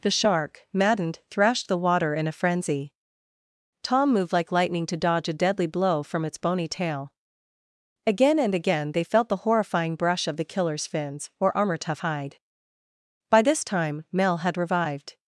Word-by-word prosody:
The 205 - +1
shark, 185 -8 +2
maddened, 195 -4 +1
thrashed 220 +4 +2
the 190 - 0
water 175 -3 +2
in 155 0 -1
a - - -2
frenzy. 160 -4 -2 0.9
Tom 270 +2 +3
moved 190 -7 +1
like 175 -1 +1
lightning 175 -2 +1
to 175 - -4
dodge 170 -1 0
a - - -2
deadly 180 +3 +1
blow 175 -1 0
from 160 +2 -4
its 155 - -8
bony 175 -1 -1
tail. 150 -5 -5 0.9
Again 265 +8 +5
and 220 -9 +1
again 160 -4 -1
they 170 - +1
felt 225 +7 +2
the 200 -1 -3
horrifying 185 -7 +1
brush 175 +1 0
of 160 -1 -5
the 165 - -2
killer's 155 -5 -2
fins 145 -3 -6
or 190 0 +2
armor 200 -5 +1
tough 155 -2 -6
hide. 150 -4 -5 1.0
By 220 0 +9
this 295 +5 +2
time, 160 -5 -3
Mel 185 -1 +2
had 180 +1 -2
revived. 170 -5 -2
175 Hz, 170 wpm, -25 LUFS, 160-190 Hz, 1.0 s, By